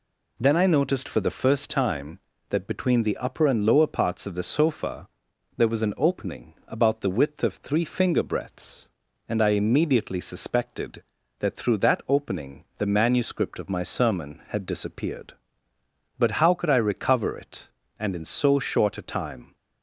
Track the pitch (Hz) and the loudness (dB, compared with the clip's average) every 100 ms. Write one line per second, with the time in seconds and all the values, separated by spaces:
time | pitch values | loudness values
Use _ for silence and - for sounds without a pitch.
0 | _ _ _ _ 131 160 185 151 139 131 | _ _ _ _ 2 4 4 4 2 -2
1 | - 110 92 - 135 139 - - 123 76 | 0 -2 -2 0 0 0 0 -2 0 -2
2 | 71 - _ _ _ 104 - - 127 123 | -8 -14 _ _ _ -4 -4 -4 2 2
3 | 107 - 127 - 151 117 104 135 156 - | 2 -2 -4 0 2 2 4 4 2 2
4 | 95 - 104 87 - - 156 - 73 67 | -2 -2 -6 -4 -4 0 0 0 -8 -8
5 | 92 _ _ _ _ - 113 110 107 - | -16 _ _ _ _ 0 0 2 -2 2
6 | 160 180 95 67 73 - - 110 113 110 | 0 0 -8 -8 -12 -20 -14 2 2 2
7 | 98 98 147 - 110 - - 156 165 - | -2 2 0 0 -4 -2 -4 -2 -2 0
8 | 185 139 80 78 53 - - - - _ | 2 2 0 -4 -4 -16 -18 -18 -20 _
9 | _ _ - 110 107 104 107 131 160 127 | _ _ -6 2 4 4 4 2 4 0
10 | - 92 - 90 - 120 - - 69 - | 0 -6 -4 -4 0 -2 -2 -8 -8 -10
11 | _ _ _ _ 101 - - 107 113 170 | _ _ _ _ -4 -2 -2 2 2 0
12 | - 143 143 90 69 69 - _ 101 104 | 0 -2 -2 -8 -8 -14 -20 _ 0 2
13 | 117 123 113 - 98 - 85 90 90 - | 4 2 0 -4 -4 -4 -6 -4 -4 0
14 | 120 95 73 76 - 107 92 90 85 - | 0 0 -6 -14 -6 -6 -4 -6 -6 -6
15 | 95 64 - - _ _ _ _ _ _ | -8 -8 -12 -20 _ _ _ _ _ _
16 | _ - 117 101 165 180 156 131 104 98 | _ 0 0 4 2 2 2 2 2 -2
17 | - 127 98 53 - - - _ _ _ | 0 0 0 -6 -12 -18 -18 _ _ _
18 | 107 87 80 - 143 139 - 127 104 - | -4 -4 -4 0 2 2 0 0 0 -2
19 | - 101 78 65 60 _ _ _ | -6 -6 -6 -10 -18 _ _ _